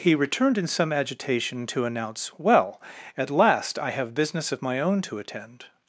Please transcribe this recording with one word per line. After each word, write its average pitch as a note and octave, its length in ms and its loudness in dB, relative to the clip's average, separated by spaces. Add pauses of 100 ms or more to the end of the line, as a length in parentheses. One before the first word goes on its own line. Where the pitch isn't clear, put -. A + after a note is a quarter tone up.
He E3 140 6
returned G#3 420 2
in F#3 80 0
some E3 260 0
agitation B2+ 760 -2
to B2 180 -2
announce: A2+ 540 -6
"Well, D#3 420 4 (380)
at C3+ 120 -2
last D#3 480 4
I C#3 120 -4
have A#2 240 -6
business D3+ 360 -2
of C3+ 120 -4
my C3 180 -2
own F#3+ 220 0
to A2+ 160 -8
attend." A2+ 480 -14 (220)